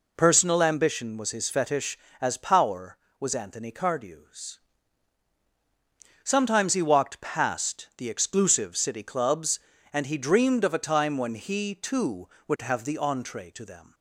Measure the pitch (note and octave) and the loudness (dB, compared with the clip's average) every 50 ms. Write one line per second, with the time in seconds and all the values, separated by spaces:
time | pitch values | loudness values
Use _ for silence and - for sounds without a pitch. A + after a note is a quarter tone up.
0 | _ _ _ - D#3+ E3+ D#3+ - F#3 F3 E3+ F3 E3 D#3+ D#3 C#3+ D#3+ D3+ - - | _ _ _ 4 4 6 6 6 4 4 2 4 4 2 4 2 0 0 0 -4
1 | B2 A2+ A2 A2 G#2+ - - A2+ - - - C#3 B2 - D3 C#3 - - - _ | -8 -8 -8 -8 -8 -8 -6 -6 -6 -2 -2 -2 -2 0 -2 -4 -4 -6 -10 _
2 | _ _ _ _ C3+ B2+ A#2+ - - - G3 F3+ D3+ A2 F#2+ F2+ F#2 F2+ - _ | _ _ _ _ -4 -4 -4 -4 2 4 6 6 6 4 0 -6 -10 -16 -20 _
3 | _ _ _ _ C#3 C3 C#3 B2 G#2 F#2+ - A2+ A2+ A#2 - - F#3 F3+ E3 C#3+ | _ _ _ _ -6 -4 -4 -4 -6 -8 -12 -12 -12 -12 -8 -2 -2 -2 -2 -2
4 | A2 F#2 D#2+ D2 - _ _ - - - - _ _ _ _ _ _ _ _ _ | -8 -14 -18 -18 -20 _ _ -16 -16 -16 -16 _ _ _ _ _ _ _ _ _
5 | _ _ _ _ _ _ _ _ _ _ _ _ _ _ _ _ _ _ _ _ | _ _ _ _ _ _ _ _ _ _ _ _ _ _ _ _ _ _ _ _
6 | - _ _ _ _ - C4+ C#4 C4 A3+ A3 G#3+ G3 F3+ F3+ F#3+ E3+ D3+ D3+ C#3 | -20 _ _ _ _ 2 2 2 4 4 4 2 4 2 2 0 6 6 6 6
7 | C3+ - - _ - - - E3 C#3+ A2+ F2 - - - - - - _ _ - | 6 2 -6 _ -12 -6 0 0 0 0 0 -2 -4 -6 -6 -8 -18 _ _ -10
8 | B2 A2+ G#2 - - - - G3 G3 E3 - - G#2+ F2 F2 - - C#3+ - A2+ | -8 -8 -2 -2 -4 0 2 2 4 4 4 2 0 -4 -4 -4 -4 -4 -4 -8
9 | G2+ - - C3 A#2+ B2+ D3+ D#3+ D#3+ C#3+ - - _ _ _ _ _ _ - D3 | -12 -6 -4 0 2 2 0 0 0 -4 -4 -4 _ _ _ _ _ _ -6 -4
10 | C#3+ C3 D#3 D3 B2+ C#3 F3+ A#3 B3+ C4 B3+ A#3+ G3 F3 D#3+ D#3 - D3+ D#3 D3+ | -4 -2 -4 -4 2 2 4 4 4 4 2 2 2 0 0 -2 -2 0 2 2
11 | D3 D3+ D3 C3+ B2 A#2 A2+ G#2 - - G3 G3+ G#3 G3+ G3 _ - - C4+ C4 | 2 2 0 -2 -2 -4 -4 -8 -6 -6 -4 -4 -4 -6 -8 _ -6 -4 -2 0
12 | A3 C#3 G2+ F2+ F2+ _ _ _ _ - D3+ - A#2+ B2+ B2+ A#2 A2+ C#3 D3+ C#3+ | 0 -2 -4 -6 -12 _ _ _ _ -4 -4 -4 0 -4 -4 -2 -2 -6 -4 -2
13 | D3 C#3+ C#3 B2+ A#2 - - A2+ F#2 E2+ _ - A#2 G2+ F#2 E2+ D#2+ - _ _ | -2 -2 -2 -4 -6 -8 -10 -12 -12 -12 _ -16 -16 -16 -16 -20 -20 -20 _ _